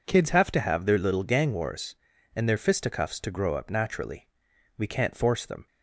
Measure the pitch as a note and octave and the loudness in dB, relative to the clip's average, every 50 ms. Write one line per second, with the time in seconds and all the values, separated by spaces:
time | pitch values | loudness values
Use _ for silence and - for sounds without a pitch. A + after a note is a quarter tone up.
0 | _ - - F#3+ E3 - - F3 G3 - - D#3+ A#2 F#2+ D#2+ F2 F#2 G2+ G#2 G2 | _ 4 2 4 4 6 4 2 2 4 0 -2 0 0 -2 0 4 4 4 4
1 | F2+ G2 F#2 F#2+ G2 A2 A#2+ C3+ D#3 D3 A2 F2 D#2+ C2 - - - - - _ | 4 2 0 0 0 0 0 2 2 0 0 -2 -4 -4 -6 -8 -12 -14 -14 _
2 | _ _ _ _ _ _ - - A2+ A2+ A2 G2+ - - G3 - - A#2 - - | _ _ _ _ _ _ -4 -2 2 2 2 2 2 2 0 2 -2 -4 -2 -2
3 | D#2+ - - - - G#2+ F2+ F2+ G2 F2 D2 C2+ C2 - F#2+ A2 A2 A2 - - | -4 -4 -4 -8 -8 -6 -4 -2 -2 0 -2 -2 -4 -4 -2 -2 -2 -2 -4 -8
4 | A#1+ - D2+ - _ _ _ _ _ _ _ _ _ _ _ - G#2+ - - - | -6 -8 -8 -12 _ _ _ _ _ _ _ _ _ _ _ -6 -4 -4 0 0
5 | A#2+ F2 - - A#2+ A#2+ A#2+ - - - - - - _ _ _ | 0 0 0 0 0 2 2 0 -4 -10 -12 -12 -12 _ _ _